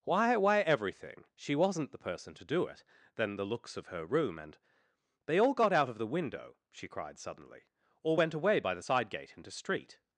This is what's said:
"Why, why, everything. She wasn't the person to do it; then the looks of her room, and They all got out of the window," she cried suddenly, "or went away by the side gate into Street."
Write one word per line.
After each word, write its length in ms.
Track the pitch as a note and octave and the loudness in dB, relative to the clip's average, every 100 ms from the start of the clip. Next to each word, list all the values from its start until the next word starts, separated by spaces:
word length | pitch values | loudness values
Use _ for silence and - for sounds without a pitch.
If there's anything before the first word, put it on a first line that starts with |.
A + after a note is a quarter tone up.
"Why, 320 | - F3+ A#3 | 2 4 4
why, 260 | A#3 G3 G#3 | 6 6 4
everything. 640 | F3 C#3 G2 - D2+ - - | 4 2 2 -4 -16 -16 -20
She 200 | _ - | _ -2
wasn't 360 | C#3+ F#3+ E3+ C3 | 2 2 2 -6
the 60 | - | -6
person 360 | G2+ E2+ - | -6 -6 -10
to 100 | - | -16
do 200 | E2+ E3 - | -4 -2 -2
it; 160 | - _ _ _ | -6 _ _ _
then 200 | - G#2 | -2 -2
the 100 | G2+ | 0
looks 300 | G2 A#2 - | -4 -4 -6
of 120 | - - | -12 -10
her 180 | F2+ | -10
room, 340 | E2 D3 C3 D#2+ | -2 0 0 -6
and 180 | D#2 - _ _ _ _ _ _ | -14 -18 _ _ _ _ _ _
They 140 | - E3+ | -2 2
all 140 | B3 | 4
got 200 | B3+ G#3+ | 4 4
out 160 | E3+ B2+ | 4 2
of 80 | A2 | 0
the 100 | A2 | -2
window," 480 | D#3+ C#3+ C#2 B1 _ _ | -2 -4 -8 -14 _ _
she 160 | - F2+ | -16 -10
cried 320 | F#2+ D2+ D2 | -8 -10 -10
suddenly, 440 | - D#2+ B1+ A#1+ _ _ _ _ | -12 -12 -16 -20 _ _ _ _
"or 160 | D#3+ | 0
went 200 | D#3+ D#3+ | 2 2
away 260 | D#3 F3+ G3 | 2 2 2
by 140 | F#2+ | 0
the 80 | F2+ | -2
side 300 | - B2+ A2+ | 0 0 0
gate 240 | D#2 C#2 - | -8 -12 -18
into 160 | E2 | -16
Street." 480 | - - F3+ - - _ | -12 -4 -4 -6 -20 _